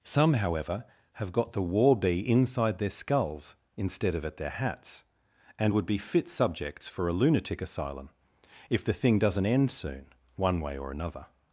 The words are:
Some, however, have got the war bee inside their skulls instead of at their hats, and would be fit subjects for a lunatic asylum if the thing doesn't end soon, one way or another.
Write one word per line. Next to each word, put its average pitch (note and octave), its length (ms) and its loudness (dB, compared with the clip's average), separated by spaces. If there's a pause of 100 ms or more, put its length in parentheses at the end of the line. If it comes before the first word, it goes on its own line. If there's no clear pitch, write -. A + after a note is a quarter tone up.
Some, D3+ 320 4
however, F2+ 500 -2 (280)
have F#2+ 180 -6
got A2+ 220 0
the G2+ 80 0
war G#2+ 340 6
bee F#2 240 2
inside A#2 580 2
their G2+ 120 -2
skulls E2 640 -4 (220)
instead F#2+ 380 -2
of D2+ 100 -4
at D#2 120 -8
their D2 120 -6
hats, - 540 -6 (560)
and G#2+ 140 2
would G2+ 160 0
be G#2 100 0
fit - 320 -2
subjects D#2+ 580 -2
for F2+ 200 -4
a E2+ 60 0
lunatic G#2 480 2
asylum C#2+ 480 -6 (600)
if A#2 160 0
the A2 80 0
thing A2+ 260 4
doesn't G2 260 2
end B2+ 260 2
soon, C#2 360 -8 (300)
one F#2 240 2
way C#2+ 160 -6
or C2+ 140 -8
another. D2+ 360 -8 (260)